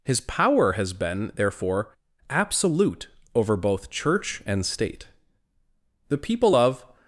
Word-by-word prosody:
His 130 -4 +1
power 260 - +3
has 95 -4 -3
been, 95 +4 -4
therefore, 100 0 -2 0.3
absolute 195 0 +1 0.3
over 110 -2 +3
both 100 0 -2
church - - -1
and 100 -2 -2
state. - - -4 1.0
The 145 - 0
people 230 - +3
of 125 +1 +3
110 Hz, 120 wpm, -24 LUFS, 100-145 Hz, 1.0 s, power